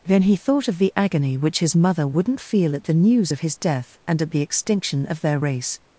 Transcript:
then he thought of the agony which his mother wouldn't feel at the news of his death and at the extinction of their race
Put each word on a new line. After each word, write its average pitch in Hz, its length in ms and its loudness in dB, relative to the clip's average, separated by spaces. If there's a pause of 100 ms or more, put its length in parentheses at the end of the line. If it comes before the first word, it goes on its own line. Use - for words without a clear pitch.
then 190 180 4
he 202 120 4
thought 269 320 0
of 185 100 -4
the 190 180 2
agony 147 420 0
which 151 220 -2
his 170 160 0
mother 170 320 2
wouldn't 185 320 -2
feel 170 360 0
at 143 100 -10
the 160 80 -2
news 196 380 2
of 143 120 -4
his 160 180 -4
death 135 480 -4
and 165 160 -2
at 156 100 -4
the 147 100 0
extinction 151 640 -2
of 160 160 -6
their 147 180 0
race 135 420 -4 (200)